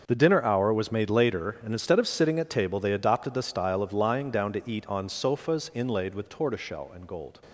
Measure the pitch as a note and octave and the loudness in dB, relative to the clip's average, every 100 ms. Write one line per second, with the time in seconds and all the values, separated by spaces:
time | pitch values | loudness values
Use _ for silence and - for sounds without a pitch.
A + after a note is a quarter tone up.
0 | - A#2+ D#3 F#3+ A#2 G2 G#2 A2 G#2+ A2+ | -2 4 6 6 4 4 4 2 0 0
1 | G#2 A2 A#2+ F#2+ F2 - A2 A2+ - F#3 | 2 4 4 2 -6 -8 -6 -6 2 2
2 | A#3 - D#3+ D#3+ D#3+ B2 F#2+ G2 G2+ G#2 | 2 2 2 2 -2 0 0 0 0 2
3 | A2 G#2+ - B2+ - - F#2 F#2 G2+ G2+ | 2 2 0 -4 -4 -2 0 0 -2 0
4 | G#2+ B2+ C#3 A2 G2+ G2+ A#2+ G#2+ - G2 | 2 0 -2 -2 -2 -4 -4 -8 -4 -6
5 | F#2+ - C3 C#3+ - D#3+ - A#2+ B2 G#2 | -4 -2 -2 -2 -2 -4 -4 -6 -2 -2
6 | F#2+ G2 G2+ - D3+ G#2+ - D#2 C#2 F2+ | -2 -6 -12 -6 -4 -4 -8 -10 -12 -14
7 | F2+ F2 C#2 - - | -12 -12 -12 -16 -20